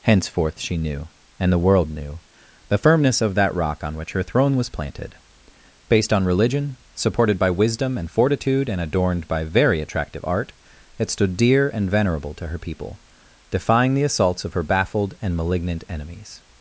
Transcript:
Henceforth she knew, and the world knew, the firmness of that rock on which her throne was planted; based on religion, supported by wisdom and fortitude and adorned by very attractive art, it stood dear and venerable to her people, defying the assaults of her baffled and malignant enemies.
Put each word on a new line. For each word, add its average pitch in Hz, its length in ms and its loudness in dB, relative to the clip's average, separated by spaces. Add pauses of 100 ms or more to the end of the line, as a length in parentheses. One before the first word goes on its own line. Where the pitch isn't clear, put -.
Henceforth 87 580 2
she - 180 -6
knew, 76 320 -4 (300)
and 90 140 4
the 87 60 4
world 87 320 4
knew, 76 300 -10 (480)
the 104 100 2
firmness 156 420 4
of 104 140 0
that 98 180 2
rock 80 300 -2
on 78 120 -6
which 78 180 -8
her 92 100 0
throne 139 340 2
was 123 140 -4
planted; - 440 -8 (720)
based 110 220 4
on 98 140 2
religion, 120 520 0 (180)
supported 107 420 0
by 92 140 2
wisdom 113 460 0
and 85 120 -6
fortitude 135 600 0
and 95 100 -2
adorned 90 480 0
by 80 160 -2
very 92 380 2
attractive - 420 -6
art, 90 300 -2 (460)
it 110 100 -2
stood 92 260 -2
dear 127 340 4
and 101 200 -2
venerable 85 460 0
to 82 140 -8
her 82 100 -6
people, - 400 -10 (500)
defying 123 460 2
the 139 80 2
assaults 95 420 0
of 82 80 -8
her 90 80 -2
baffled 95 580 -2
and 90 160 -2
malignant 85 540 -2
enemies. 87 540 -12 (180)